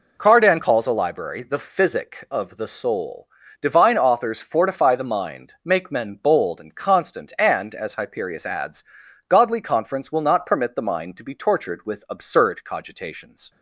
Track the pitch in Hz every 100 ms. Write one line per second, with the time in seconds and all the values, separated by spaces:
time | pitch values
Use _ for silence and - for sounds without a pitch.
0 | _ _ 208 233 214 165 - 113 127 110
1 | 87 87 78 87 120 139 - - 175 117
2 | - - - 127 92 95 107 - 123 104
3 | 73 - _ _ - - 147 156 214 233
4 | 131 120 117 110 - 156 185 - 139 127
5 | 127 104 87 65 65 _ 165 185 185 135
6 | 107 101 143 156 95 82 78 - - 185
7 | - 90 76 - 208 113 104 - 107 -
8 | 104 - 95 80 - 90 71 - - -
9 | - _ _ 185 233 226 - 120 107 135
10 | - 156 147 175 - 170 120 - 107 82
11 | 87 90 120 - - 190 - 85 104 104
12 | - 98 - 160 110 87 - 85 - -
13 | 85 73 60 - - _